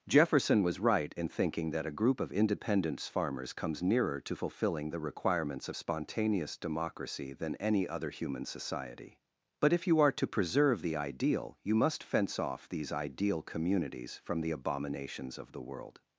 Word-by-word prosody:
Jefferson 145 -8 +7
was 90 0 0
right 105 -8 +3
in 85 -1 -2
thinking 80 0 -1
that 80 +1 -2
a 80 - -3
group 120 - +2
of - - -2
independence 105 -4 +1
farmers 65 -2 -3
comes 80 +2 -4
nearer 95 - +3
to - - -4
fulfilling 75 -2 -2
the 85 - -4
requirements 75 -1 -1
of - - -6
spontaneous 85 +2 -1
democracy 80 -4 -4
than 80 +3 -4
any 100 -3 +1
other - - -4
human - - -5
society. - - -7 0.4
But 150 +3 +5
if 175 +2 +2
you 165 -2 +6
are 145 -2 +7
to - - 0
preserve 125 - +3
the 80 -2 -2
ideal, 70 -3 -1
you 110 +2 +2
must 155 +7 +3
fence 100 - 0
off - - -4
these 75 -3 -4
ideal 100 -5 -1
communities 80 -7 -2
from 85 -2 -2
the 80 0 -1
abominations 70 -2 -4
of - - -12
the - - -9
world. 65 +1 -11
85 Hz, 170 wpm, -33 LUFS, 75-110 Hz, 0.4 s, Jefferson